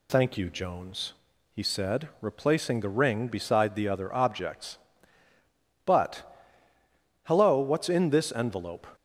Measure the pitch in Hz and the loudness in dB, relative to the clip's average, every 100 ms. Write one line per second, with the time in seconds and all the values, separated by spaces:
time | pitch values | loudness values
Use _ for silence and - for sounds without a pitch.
0 | _ 131 127 - 90 - 92 87 92 95 | _ 2 2 -2 -6 -6 -10 -10 -12 -12
1 | - - _ _ _ - 98 - 95 120 | -12 -14 _ _ _ -6 -4 -2 -2 -2
2 | 156 - 107 - 147 156 - 117 101 104 | -4 -8 -8 -2 2 2 0 -2 -2 2
3 | 139 107 120 107 - 110 107 101 104 95 | 2 2 -4 -6 2 2 4 0 -2 -2
4 | 95 123 123 101 85 76 - - _ _ | -4 0 0 0 -8 -8 -16 -18 _ _
5 | _ _ _ _ _ _ _ _ - 170 | _ _ _ _ _ _ _ _ 2 2
6 | 85 - - - _ _ _ _ _ _ | 2 -8 -18 -20 _ _ _ _ _ _
7 | _ _ - 170 208 135 139 160 - 175 | _ _ 0 4 6 4 2 -2 0 2
8 | 175 147 156 117 117 95 87 85 - - | 4 2 2 -4 -4 -4 -8 -12 -16 -20